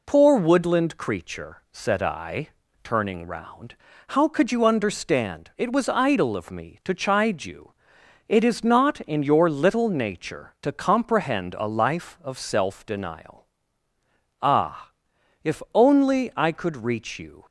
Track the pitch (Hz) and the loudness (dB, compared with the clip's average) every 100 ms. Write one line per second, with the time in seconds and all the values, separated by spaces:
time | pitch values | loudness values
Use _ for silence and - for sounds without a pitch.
0 | - 285 294 269 160 180 170 170 165 - | 2 6 6 6 6 4 4 0 0 -4
1 | - 98 - - 76 - _ - - 98 | -6 -6 -6 -14 -14 -16 _ -8 -2 0
2 | 90 76 82 95 156 _ _ _ - 113 | -2 -4 -8 -8 -10 _ _ _ -4 -2
3 | 101 90 85 82 78 - 117 - _ - | -2 -6 -12 -14 -14 -20 -20 -20 _ -20
4 | - 269 302 311 247 240 220 226 208 - | -6 0 0 0 -2 2 2 2 -2 -4
5 | - 139 104 80 - - 247 269 - - | -2 -2 -2 -8 -16 -8 -4 -2 -2 0
6 | 269 269 135 98 - 92 82 - - 180 | 0 2 0 -4 -8 -12 -14 -12 -8 -4
7 | - 98 226 165 98 73 - _ _ _ | 0 0 0 -4 -12 -16 -20 _ _ _
8 | _ _ - 214 240 - 226 240 277 - | _ _ 0 2 4 0 2 4 2 -2
9 | - 151 139 151 170 139 170 226 233 160 | -6 -4 2 4 4 2 0 2 -2 -2
10 | 107 90 - 73 73 _ 147 - - 220 | -4 -6 -12 -14 -16 _ -8 -4 0 0
11 | 226 220 151 104 90 90 107 110 117 170 | 2 -2 0 -4 -4 -6 -4 0 0 -2
12 | - - 131 131 - 110 95 - - 101 | -10 -14 -14 -12 -2 0 -2 -6 -10 -8
13 | 90 80 - - _ _ _ _ _ _ | -8 -12 -18 -20 _ _ _ _ _ _
14 | _ _ _ _ 135 127 80 - - _ | _ _ _ _ 2 2 0 -8 -20 _
15 | _ _ _ _ 156 151 - 208 254 285 | _ _ _ _ -6 -6 -2 4 6 6
16 | 269 262 254 - 156 160 175 139 113 113 | 4 0 -2 -2 -2 -2 -6 -4 -4 -4
17 | - - 80 76 _ | -6 -14 -16 -18 _